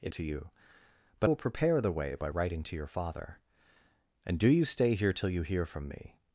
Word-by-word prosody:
It - - -6
to 85 - -4
you; 75 -1 -7 0.7
but - - +5
will 155 - +6
prepare 155 +4 +2
the 100 -6 +1
way 70 -4 -4
by 75 0 -5
writing 85 0 -2
to 85 - -7
your 75 -2 -7
father: 85 -3 -7 0.8
and 85 -2 -3
do 110 - +7
you 160 +5 +7
stay 125 -5 +3
here 100 -2 +2
till 95 +1 -1
you 90 -1 -1
hear 90 +1 -2
from 75 -3 -9
me. - - -15
90 Hz, 215 wpm, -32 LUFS, 80-115 Hz, 0.8 s, do